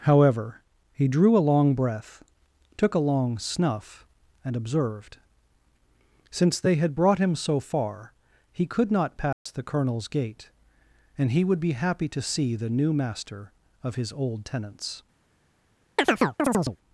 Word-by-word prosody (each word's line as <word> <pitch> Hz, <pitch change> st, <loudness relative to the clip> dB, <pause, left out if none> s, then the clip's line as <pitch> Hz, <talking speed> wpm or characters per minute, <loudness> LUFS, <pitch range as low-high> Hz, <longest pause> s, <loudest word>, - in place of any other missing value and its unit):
However, 140 Hz, -6 st, +5 dB, 0.3 s
he 140 Hz, 0 st, +2 dB
drew 190 Hz, -, +6 dB
a -, -, +7 dB
long 145 Hz, -4 st, +5 dB
breath, 120 Hz, -4 st, -4 dB, 0.5 s
took 210 Hz, -2 st, +1 dB
a -, -, +4 dB
long 135 Hz, -5 st, +1 dB
snuff, 110 Hz, -, -3 dB, 0.4 s
and 130 Hz, -2 st, -5 dB
observed, 115 Hz, -3 st, -3 dB, 1.1 s
since 175 Hz, -2 st, +2 dB
they 185 Hz, -1 st, +3 dB
had 160 Hz, -2 st, 0 dB
brought 185 Hz, +5 st, +4 dB
him 185 Hz, -4 st, +2 dB
so 145 Hz, -1 st, 0 dB
far, 105 Hz, -2 st, -5 dB, 0.4 s
he 175 Hz, -, -1 dB
could 230 Hz, +6 st, 0 dB
not 175 Hz, -8 st, 0 dB
pass 145 Hz, -3 st, -4 dB
the 135 Hz, -, -9 dB
Colonel's 125 Hz, -7 st, -2 dB
gate, 125 Hz, -8 st, -5 dB, 0.7 s
and 135 Hz, -4 st, +1 dB
he 175 Hz, +6 st, +3 dB
would 190 Hz, -2 st, +1 dB
be 170 Hz, 0 st, 0 dB
happy 170 Hz, +3 st, -2 dB
to 140 Hz, -, -6 dB
see 125 Hz, -2 st, -1 dB
the 115 Hz, 0 st, -5 dB
new 145 Hz, +7 st, +1 dB
master 105 Hz, -6 st, -5 dB, 0.3 s
of 125 Hz, -2 st, -5 dB
his 120 Hz, -4 st, -4 dB
old 120 Hz, -7 st, -5 dB
tenants. 105 Hz, -7 st, -8 dB
140 Hz, 140 wpm, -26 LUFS, 115-165 Hz, 1.1 s, a